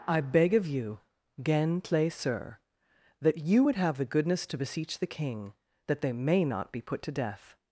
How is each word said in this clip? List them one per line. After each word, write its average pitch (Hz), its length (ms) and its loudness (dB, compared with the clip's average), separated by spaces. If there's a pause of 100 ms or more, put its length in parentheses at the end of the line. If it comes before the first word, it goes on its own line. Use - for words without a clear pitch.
I 165 120 2
beg 160 360 4
of 208 100 4
you, 120 340 -4 (420)
gen 156 380 2
tle 165 300 0
sir, 113 480 -6 (640)
that 156 160 2
you 180 260 4
would 277 140 4
have 165 220 0
the 139 80 -2
goodness 156 400 0
to - 120 -8
beseech 147 420 -6
the 185 60 -2
king 110 460 -8 (360)
that 147 140 -2
they 135 100 0
may 151 320 2
not 110 260 -2
be 120 120 -8
put - 220 -6
to 151 80 -6
death." 120 460 -8 (140)